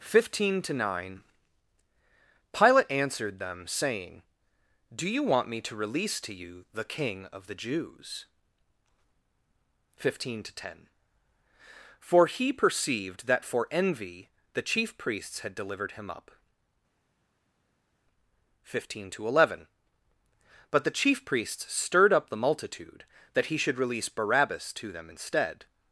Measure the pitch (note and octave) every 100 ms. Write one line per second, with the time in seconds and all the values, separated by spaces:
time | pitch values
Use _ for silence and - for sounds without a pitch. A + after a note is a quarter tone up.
0 | - G#3+ A3+ - G3+ F#3+ F3 C#3 G#2+ F2+
1 | F2+ F#2+ _ _ _ _ _ _ _ _
2 | _ _ _ _ _ - A3 C4+ - C#3
3 | C#3 - G#2+ F#2+ F#2 F2+ F2 - C#3+ G#2+
4 | F2 E2+ _ _ _ _ _ _ _ A#2
5 | E3+ B3+ C#4+ B2+ A2+ A2+ - A2 G#2+ C#3
6 | G#3 - - F#2+ F2 F2+ - A2 A2 -
7 | C3+ F#2+ F#2 G2 G2 F#2+ A2 D#3+ A#2 -
8 | - - - _ _ _ _ _ _ _
9 | _ _ _ _ _ _ _ _ _ _
10 | C3+ - C3 A2+ G2 - F#2 E2 D#2+ _
11 | _ _ _ _ _ _ - - - -
12 | - F3 E3 - B3+ C4+ F#3+ - - A#2
13 | F#2+ F2+ A#2+ B2+ - B2 A2+ D#3+ F#3+ C3
14 | F#2 F2 - _ _ - - - A3+ -
15 | - G2+ - - G#2+ F#2+ G2 G2 G2+ -
16 | G2+ E2+ - _ _ _ _ _ _ _
17 | _ _ _ _ _ _ _ _ _ _
18 | _ _ _ _ _ _ - B2 - A2
19 | G2 - G#2+ C#3+ D3+ E2 D#2+ _ _ _
20 | _ _ _ _ _ - _ D3 D#3 -
21 | C#4+ C#4 - B2+ G2+ - - - - F3+
22 | G3 E3+ - G#2+ B2+ D#3 G#2 - F2 -
23 | - - - C3 - D#3 - B2+ B2+ A#2+
24 | - - G#2 B2+ B2+ - - - G2+ E2
25 | E2 E2+ - D#3 F#2 D2+ - _ _